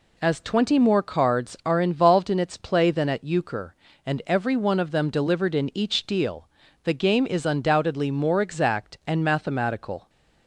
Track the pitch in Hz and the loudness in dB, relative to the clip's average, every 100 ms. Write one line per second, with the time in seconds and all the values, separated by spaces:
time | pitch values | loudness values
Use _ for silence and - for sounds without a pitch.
0 | _ _ 165 160 - 226 247 285 240 208 | _ _ -2 -2 -2 0 2 4 4 2
1 | - 165 127 123 120 - 160 170 180 151 | 0 0 2 2 -4 -8 -2 0 0 4
2 | 170 185 185 185 180 - - 180 170 165 | 6 6 2 -2 -2 -8 -2 2 2 2
3 | 143 131 143 175 - 113 87 _ _ _ | -2 -2 -2 -2 -2 -10 -10 _ _ _
4 | - 139 - 185 214 262 202 190 170 156 | -6 -6 0 -2 0 0 0 0 0 0
5 | 151 147 143 175 190 151 139 - - - | 0 0 0 0 0 0 -2 -4 -4 -4
6 | - 196 127 80 _ _ _ _ - 143 | -2 -2 -2 -6 _ _ _ _ -4 0
7 | 190 226 254 180 156 147 147 151 160 139 | 2 2 0 -2 0 0 2 2 0 -2
8 | 143 139 151 185 208 160 135 107 _ - | -4 -2 0 0 -2 -2 0 -2 _ -14
9 | - 160 156 151 - 131 120 113 - 90 | -4 -2 0 0 -2 -2 -4 -4 -8 -12
10 | _ _ _ _ | _ _ _ _